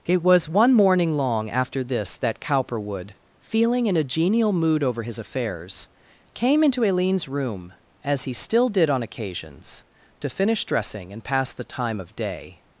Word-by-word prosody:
It 180 0 +2
was 180 -3 +5
one 220 +9 +5
morning 185 -7 +5
long 120 -7 -1
after 130 +3 -1
this 120 -6 -4
that 115 -4 -2
Cowperwood, 105 - -3 0.3
feeling 235 +2 +1
in 200 -5 +1
a 160 - +3
genial 190 - +2
mood 160 -4 +2
over 120 -3 -1
his 115 0 -8
affairs, 95 -7 -6 0.4
came 280 +6 +3
into 260 -5 +3
Aileen's 185 -4 +1
room, 115 -10 -5 0.3
as 140 -2 -1
he 130 - -4
still 235 - +1
did 185 -8 +3
on 130 -4 +1
occasions, 90 - -9 0.4
to - - -4
finish 210 +3 0
dressing 100 -3 -3
and 110 +2 -11
pass 135 -1 -1
the - - -8
time 115 -4 -4
of 95 +3 -12
day. 100 -8 -7
135 Hz, 170 wpm, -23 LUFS, 110-185 Hz, 0.4 s, was